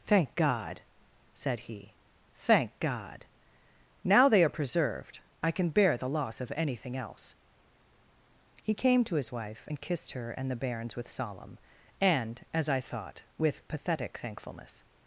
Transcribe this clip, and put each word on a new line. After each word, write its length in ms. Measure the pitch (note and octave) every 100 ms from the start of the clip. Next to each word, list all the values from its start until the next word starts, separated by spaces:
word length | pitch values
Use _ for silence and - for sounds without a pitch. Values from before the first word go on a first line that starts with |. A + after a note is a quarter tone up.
"'Thank 300 | - G3+ C#3+
God!' 480 | - D#3 A#2 F#2 F#2 - _ _ _ _
said 280 | - C#3+ A#2
he, 340 | - G#2+ - _ _ _ _
'thank 380 | - - G3 A2+ _
God! 440 | D3+ A#2+ G2+ - - _ _ _ _ _ _ _
Now 240 | E3+ G#3+ C#4
they 160 | G#3+
are 60 | D#3+
preserved, 720 | - C#3 F3 C3+ C#2+ - - _ _
I 100 | E3
can 180 | - F3
bear 260 | F3 F#3+ B2
the 120 | C3
loss 320 | D3+ B2 -
of 120 | B2
anything 420 | - D#3 A#2+ - B2+
else!' 380 | A2 - - - _ _ _ _ _ _ _ _ _ _ _ -
"He 120 | -
came 300 | G#3+ B3+ B3+
to 120 | A#3 D#3+
his 160 | B2+
wife, 360 | A#2+ G#2+ A2 -
and 140 | D3+
kissed 300 | - F3 -
her 180 | C3 A#2
and 180 | - C3
the 60 | A#2+
bairns 400 | C3 A#2 A#2 -
with 120 | -
solemn, 500 | - A2+ F#2+ - G#2 _ - _ _
and, 440 | G3 D3 A2+ A#2+ -
as 160 | D#3+ D3
I 100 | C3+
thought, 440 | - A#2 F2+ - - -
with 300 | D#3 - _
pathetic 500 | D#3 - D#3+ A#2+ -
thankfulness. 680 | A#2 G#2 - F#2+ - - _ _